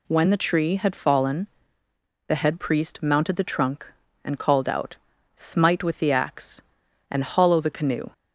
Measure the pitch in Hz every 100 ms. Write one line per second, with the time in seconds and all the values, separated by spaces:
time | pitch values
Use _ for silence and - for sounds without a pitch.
0 | _ 160 175 202 - 165 156 190 202 -
1 | 151 139 135 147 202 _ _ _ _ _
2 | _ _ _ 151 151 170 - 151 156 -
3 | 151 147 160 175 190 - 131 143 - _
4 | _ _ - 143 - 139 131 69 - -
5 | _ _ _ _ - - 165 175 170 -
6 | 151 131 147 - - - _ _ _ _
7 | _ 139 135 - 180 170 156 - 147 120
8 | - _ _